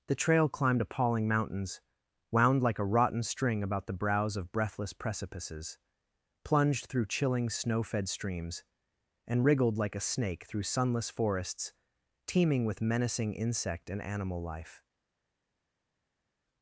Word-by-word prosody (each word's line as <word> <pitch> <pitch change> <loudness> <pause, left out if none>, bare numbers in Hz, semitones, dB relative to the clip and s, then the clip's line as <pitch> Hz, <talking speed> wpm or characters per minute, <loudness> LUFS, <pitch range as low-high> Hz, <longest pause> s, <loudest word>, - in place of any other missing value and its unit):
The 140 - +1
trail 160 -1 +5
climbed 130 -3 +2
appalling 115 0 +1
mountains, 100 -4 -1 0.5
wound 125 +3 +6
like 120 -4 +2
a 105 - 0
rotten 115 +3 +3
string 115 -2 0
about 100 -1 -3
the - - -5
brows 105 +2 0
of 90 -3 -6
breathless 105 -3 -2
precipices, 90 -5 -7 0.6
plunged 145 -4 +3
through 120 -4 -1
chilling 125 +1 0
snow 115 +1 0
fed 105 -3 -3
streams, 85 -3 -5 0.6
and 120 +2 +2
wriggled 130 -6 +5
like 105 -2 -1
a - - -4
snake 100 -6 -2
through 105 -3 -5
sunless 120 -1 0
forests 100 -5 -2 0.5
teeming 150 -10 +3
with 110 +1 -3
menacing 115 -2 0
insect 110 -6 -2
and 100 +3 -5
animal 95 -3 -5
life. 80 -1 -10
110 Hz, 135 wpm, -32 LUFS, 100-120 Hz, 0.6 s, wound